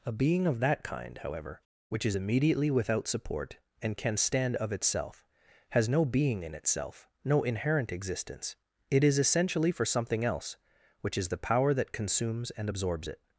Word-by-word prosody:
A 120 - -3
being 160 +10 +2
of 140 -8 +1
that 135 +4 +2
kind, - - -8
however, - - -9 0.3
which 110 +1 -3
is 100 -3 +1
immediately 130 +9 +2
without 115 -4 +1
support - - -4 0.2
and 110 -1 -3
can 110 -3 -2
stand 130 +2 +2
of 110 -1 -3
itself, 95 - 0 0.5
has 115 -2 +3
no 160 +5 +4
being 130 - +1
in 80 -1 -9
itself, 75 - -1 0.2
no 145 +2 +4
inherent 125 -1 0
existence, 90 0 -6 0.3
it 135 +1 +5
is 140 -1 +6
essentially 170 +3 +4
for 125 -10 -1
something 115 0 0
else, 120 - -3 0.4
which - - -3
is 95 - -1
the - - -3
power 130 +5 +3
that 130 - -2
consumes 115 +3 -1
and 105 -3 -6
absorbs 90 -6 -3
it. - - -10
120 Hz, 175 wpm, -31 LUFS, 105-140 Hz, 0.5 s, is